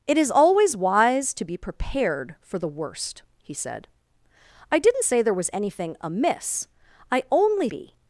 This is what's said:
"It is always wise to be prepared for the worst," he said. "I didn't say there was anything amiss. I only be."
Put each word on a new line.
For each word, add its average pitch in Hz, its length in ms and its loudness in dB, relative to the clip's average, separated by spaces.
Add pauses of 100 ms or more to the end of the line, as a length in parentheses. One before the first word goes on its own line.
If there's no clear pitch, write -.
"It 285 100 2
is 294 140 2
always 370 440 6
wise 214 600 2
to 208 100 -6
be 175 120 -8
prepared 165 840 -4
for - 180 -8
the 170 80 -4
worst," - 560 -10 (180)
he - 120 -16
said. 117 340 -10 (840)
"I 311 80 4
didn't 494 260 4
say 240 180 2
there 220 120 2
was 180 200 -2
anything 190 480 -6
amiss. 214 680 -4 (440)
I 254 200 0
only 381 380 2
be." - 260 -12 (140)